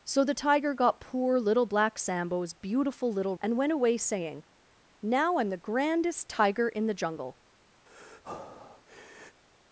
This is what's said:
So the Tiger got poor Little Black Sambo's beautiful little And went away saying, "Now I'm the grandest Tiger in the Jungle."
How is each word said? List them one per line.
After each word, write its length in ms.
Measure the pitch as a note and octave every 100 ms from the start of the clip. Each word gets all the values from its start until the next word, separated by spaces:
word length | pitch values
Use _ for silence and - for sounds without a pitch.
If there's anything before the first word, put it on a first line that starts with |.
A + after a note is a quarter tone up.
So 220 | - C4+
the 80 | C4+
Tiger 400 | C4+ C#4+ D4 C#4+
got 280 | C4 B3 -
poor 380 | - B3+ B3+ B3+
Little 260 | G#3 A3
Black 320 | A3+ G#3 G#3+ -
Sambo's 560 | - F3+ F3 F3+ F3
beautiful 580 | - F#3+ A#3+ C#4 - B3
little 240 | G3 F#3+ F#3
And 160 | G#3+ A#3
went 160 | C#4+
away 240 | D#4+ A#3+ A#3
saying, 460 | - G3+ E3 C#3+ - _ _ _ _ _
"Now 360 | G#3 B3+ E4 F4
I'm 120 | G#3
the 80 | F#3
grandest 720 | - A#3 D4+ E4+ E4+ - -
Tiger 400 | - G3+ G#3 A#3
in 160 | G#3+ A3
the 80 |
Jungle." 440 | F#3+ E3+ D#3 B2+ - _ _ _ _ _ - - - - - - - - - _ - - - - _ _ _ _